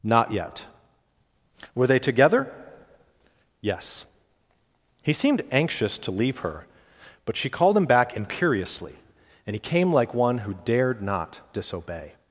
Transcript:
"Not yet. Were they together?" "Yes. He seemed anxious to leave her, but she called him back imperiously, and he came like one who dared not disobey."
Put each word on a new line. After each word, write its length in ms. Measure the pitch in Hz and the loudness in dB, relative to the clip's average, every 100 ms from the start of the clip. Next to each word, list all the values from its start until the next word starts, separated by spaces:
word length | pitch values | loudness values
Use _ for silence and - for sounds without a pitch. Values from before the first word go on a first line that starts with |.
"Not 280 | 107 117 113 | 6 4 4
yet. 340 | 107 82 - - - _ _ _ _ _ _ _ _ - | -4 -6 -12 -18 -20 _ _ _ _ _ _ _ _ -10
Were 120 | 123 127 | 0 2
they 120 | 131 | 4
together?" 520 | 143 120 147 240 269 - - - - _ _ _ _ _ _ _ | 2 6 6 6 -2 -12 -20 -20 -20 _ _ _ _ _ _ _
"Yes. 440 | 104 92 - - - _ _ _ _ _ _ _ _ _ | -4 -4 -8 -12 -14 _ _ _ _ _ _ _ _ _
He 120 | - | -2
seemed 320 | 151 277 254 - | 0 2 0 0
anxious 460 | 131 156 - 104 - | 0 0 -2 -2 -2
to 120 | - | -6
leave 280 | 95 123 127 | -2 -2 -2
her, 280 | 85 78 - _ _ _ - _ | -8 -8 -18 _ _ _ -20 _
but 120 | - - | -8 -6
she 120 | 139 | -6
called 280 | - 175 208 | 2 2 4
him 80 | |
back 300 | 151 123 123 | 4 4 4
imperiously, 800 | - 101 - 175 107 90 - 73 - _ _ _ _ | -2 -8 -2 0 0 -2 -8 -12 -18 _ _ _ _
and 100 | - | -10
he 40 | 107 | -8
came 340 | - 170 180 | -2 0 4
like 200 | 147 117 | 2 2
one 260 | 120 123 123 | 2 0 0
who 160 | 101 95 | -6 -6
dared 360 | - 120 127 117 | 0 2 0 -2
not 400 | 101 98 80 - - | -4 -4 -6 -14 -12
disobey." 600 | 104 - 90 80 85 73 _ _ | -10 -8 -10 -10 -14 -14 _ _